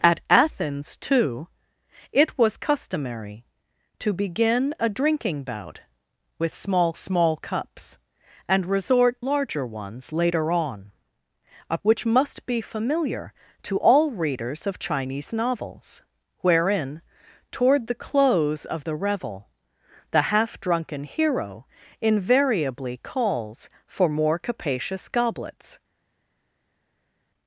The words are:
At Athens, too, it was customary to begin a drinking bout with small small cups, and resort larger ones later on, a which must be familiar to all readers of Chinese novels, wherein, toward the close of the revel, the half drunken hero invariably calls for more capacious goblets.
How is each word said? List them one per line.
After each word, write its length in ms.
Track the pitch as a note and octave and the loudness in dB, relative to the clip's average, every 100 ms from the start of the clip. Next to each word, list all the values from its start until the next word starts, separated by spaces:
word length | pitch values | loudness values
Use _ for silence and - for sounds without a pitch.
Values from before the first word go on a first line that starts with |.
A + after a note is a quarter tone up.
At 160 | E3+ E3+ - | 4 2 4
Athens, 640 | F#3+ D#4 - D#3 C#3+ D3 - | 6 6 0 -4 -4 -6 -8
too, 500 | - C4+ D#3+ A#2+ E3 _ _ _ _ - - | 2 2 2 -2 -10 _ _ _ _ -20 -2
it 240 | - D#4 | 2 2
was 220 | - A3 - | 4 2 2
customary 880 | - D4 - E3 C3 A#2 G#2 G#2+ _ _ _ _ _ _ | -2 -2 -2 -6 -4 -6 -10 -12 _ _ _ _ _ _
to 140 | G#3+ | -4
begin 600 | F3+ G3+ E3+ A3+ A#3+ C4+ - | -2 -4 0 2 2 0 -2
a 100 | A3+ | -2
drinking 540 | G3+ D4 D#4 G3+ D3 | 0 0 0 -2 -4
bout 380 | B2+ G#2+ F2 - _ _ _ _ _ _ | -6 -8 -8 -14 _ _ _ _ _ _
with 160 | E3 | -4
small 380 | - - F#3 E3+ - | -2 -2 2 0 -2
small 400 | - F3+ E3+ D#3 | -2 2 2 0
cups, 640 | - E3+ - - - - _ _ _ - - | -4 -6 -6 -12 -14 -14 _ _ _ -20 -2
and 200 | F#3+ F3 | -2 0
resort 500 | G3 - B3 B3 B3 | -2 2 4 4 0
larger 460 | B3 C#4+ C#4 D3+ | -2 -2 -2 -4
ones 480 | B2 G#2+ G2+ A2+ - | -4 -6 -8 -10 -6
later 380 | D#3+ F3 E3 D#3 | 0 2 2 0
on, 400 | F3 D3+ G#2 G2 _ _ _ _ _ _ - _ | 0 -2 -8 -14 _ _ _ _ _ _ -20 _
a 60 | E3+ | 0
which 200 | G#3 A3+ | 2 2
must 440 | A3+ A#3 C#4+ - - | 4 2 2 -6 -4
be 120 | A#3 | -4
familiar 720 | - G#3+ A3+ D#4+ D4 A2+ F#2 _ _ _ | -4 -4 -2 0 -2 -4 -8 _ _ _
to 160 | - G3 | -4 4
all 320 | G3 C#4 D#4 | 6 6 4
readers 560 | G#3+ D#3 B2+ A#2+ D3+ G3+ | 0 -2 -2 -4 -4 -6
of 140 | F#3+ | -4
Chinese 520 | - C#3+ C3 C#3 - | -4 -2 -2 -4 -4
novels, 680 | A3 A#3+ B3 G2 - - - _ _ _ _ | -2 -2 -2 -6 -10 -14 -14 _ _ _ _
wherein, 640 | F3+ E3 F3 G3+ C3+ D#3 _ _ - _ _ | 2 4 4 0 -2 -8 _ _ -20 _ _
toward 340 | - B3 C#4 A3+ | 0 4 4 0
the 160 | A#3+ | -8
close 640 | - C#4 C#4 F#3 D3 D3+ - | 0 2 4 4 2 -2 -4
of 180 | D#3 | -6
the 120 | D#3+ D#3 | -4 -4
revel, 540 | G3+ G3+ A#2+ G2 - _ _ _ _ - _ | -2 -2 -6 -10 -14 _ _ _ _ -20 _
the 120 | D#3 | 2
half 380 | D3 G#3 A3 - | 4 0 0 -4
drunken 440 | F#3 E3+ D#3+ C#3+ | 0 0 0 -8
hero 640 | D3 - D#4 A3+ G2+ G2+ - _ - _ | -6 0 0 0 -4 -10 -16 _ -20 _
invariably 1000 | A3 G#3+ F#3 B3+ C#4+ G3+ C#3 B2 B2+ B2 | 2 2 4 2 4 0 -2 -2 -8 -8
calls 720 | - C4 A3+ C3+ G#2+ A2+ - _ _ | -6 -2 0 0 -4 -10 -16 _ _
for 240 | - E3+ | 0 2
more 300 | D3+ D#3 E3 | 2 0 0
capacious 680 | - - D#3 B2+ - F#3+ - | -4 -4 -4 -4 -4 -8 -4
goblets. 680 | B3 A#3+ F3 A2 _ - - _ _ _ _ _ _ _ _ _ _ _ _ _ _ _ _ | 0 0 -2 -10 _ -14 -14 _ _ _ _ _ _ _ _ _ _ _ _ _ _ _ _